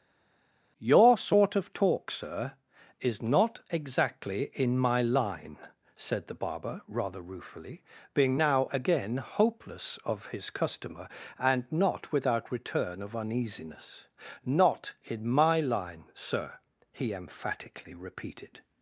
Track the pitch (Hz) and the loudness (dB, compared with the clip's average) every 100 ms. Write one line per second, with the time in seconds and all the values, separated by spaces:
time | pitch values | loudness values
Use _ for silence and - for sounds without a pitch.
0 | _ _ _ _ _ _ _ _ 110 151 | _ _ _ _ _ _ _ _ 6 10
1 | 233 233 - 208 202 202 - - 190 139 | 10 6 4 4 6 2 -2 0 2 2
2 | - - 76 87 131 - _ _ - _ | -2 -10 -8 -6 -6 -10 _ _ -20 _
3 | 127 107 113 143 226 - _ 170 143 123 | -4 -2 2 4 4 -2 _ -6 -2 0
4 | 135 - - 98 147 - 123 127 127 123 | 0 -2 -6 -4 -4 0 0 2 2 2
5 | 120 131 110 82 76 76 - _ _ - | 2 2 0 -6 -12 -16 -20 _ _ -16
6 | - 107 - 90 90 80 113 185 - 107 | -4 -4 -4 -6 -6 -4 -8 -10 -6 -4
7 | 98 92 87 92 - 82 85 147 _ - | -4 -6 -12 -12 -12 -14 -14 -16 _ -20
8 | - - 135 131 156 135 135 135 127 156 | -4 2 2 4 4 4 2 -2 0 0
9 | 104 127 - - 226 - - 82 - - | 0 -6 -4 2 2 2 -12 -10 -10 -8
10 | - 107 - 101 - - 156 - 110 82 | -4 -4 -6 -10 -10 -2 -2 -2 -12 -12
11 | 92 - - - 131 127 127 160 185 98 | -14 -14 -18 -2 2 2 0 0 0 0
12 | - 147 131 117 - 123 - 156 98 90 | -2 0 2 0 -2 -8 -2 -2 -2 -4
13 | 101 113 110 120 113 98 80 76 - - | -6 -6 -2 -2 -4 -6 -12 -14 -18 -20
14 | - _ - - 123 151 180 - - - | -20 _ -18 -10 -2 4 4 2 -12 -18
15 | - 110 113 135 156 165 143 110 90 82 | -8 -4 0 4 4 4 0 -2 -4 -12
16 | 80 - - 113 73 - _ _ _ - | -18 -16 -4 -4 -4 -12 _ _ _ -6
17 | 123 95 90 - 107 - - - - 87 | -4 -4 -8 -8 -8 -8 -10 -16 -16 -12
18 | 90 - - - - - _ _ | -12 -10 -12 -12 -18 -20 _ _